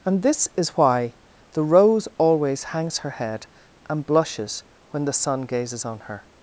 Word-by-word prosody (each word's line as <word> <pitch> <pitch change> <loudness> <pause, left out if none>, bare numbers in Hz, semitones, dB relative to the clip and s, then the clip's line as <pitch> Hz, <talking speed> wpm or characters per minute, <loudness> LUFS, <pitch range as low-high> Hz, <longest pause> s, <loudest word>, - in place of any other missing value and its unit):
And 190 0 0
this 290 +3 +3
is 175 -4 -2
why 125 -2 +3 0.4
the 155 - -1
Rose 200 +7 +6
always 150 -4 +2
hangs 165 0 -3
her 145 - -8
head 110 -4 -7 0.4
and 150 -2 -4
blushes 150 -9 0 0.3
when 145 -1 -4
the 140 - -2
Sun 135 -1 0
gazes 120 -2 -5
on 115 -2 -9
her. 105 -3 -14
145 Hz, 170 wpm, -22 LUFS, 120-160 Hz, 0.4 s, Rose